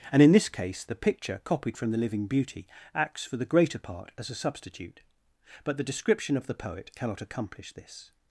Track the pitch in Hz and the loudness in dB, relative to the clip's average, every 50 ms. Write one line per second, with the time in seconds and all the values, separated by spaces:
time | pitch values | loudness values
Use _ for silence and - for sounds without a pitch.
0 | - - - 139 147 151 180 214 - - - - 92 92 95 - - - 117 - | -8 4 8 10 10 12 10 8 6 4 -6 -6 -6 -6 -6 -10 -8 -10 -8 -2
1 | - 214 - _ - - 95 98 _ - 175 135 - 120 110 - 123 113 110 113 | 0 -2 -2 _ -6 -8 -8 -8 _ -4 -4 -2 -2 -6 -6 -4 -4 -2 0 0
2 | 117 113 110 104 104 101 135 139 131 - - 87 87 _ - - - - _ 160 | -2 -2 -2 -4 -4 0 0 -2 -2 -2 -8 -16 -16 _ -20 -20 -20 -8 _ -4
3 | 151 - _ - - - - 117 131 - - 170 170 160 - 117 - - 90 87 | -4 -4 _ -14 -10 -10 -6 -6 -4 2 4 4 4 4 0 -10 -10 -10 -12 -12
4 | 101 - _ - - - 127 - - 151 - - - - - - - - - - | -12 -14 _ -12 -12 -10 -10 -6 -6 -6 -6 -6 -16 -16 -14 -14 -14 -14 -14 -20
5 | - _ _ _ _ _ _ _ _ - - - - - 143 139 143 139 135 - | -20 _ _ _ _ _ _ _ _ -20 -20 -8 -6 -6 -4 -4 -4 -4 -6 -2
6 | - - 208 208 - - 143 131 - - 123 - - 104 85 92 - - - - | 2 0 0 0 2 -2 -2 -2 0 -4 -8 -8 -8 -8 -8 -10 -12 -16 -10 -8
7 | 127 117 98 - 107 - - 131 113 95 - - 95 - - - - - - - | -6 -6 -6 -8 -10 -10 -8 -8 -8 -8 -10 -16 -18 -18 -18 -18 -20 -18 -20 -20
8 | - - _ _ _ _ | -20 -20 _ _ _ _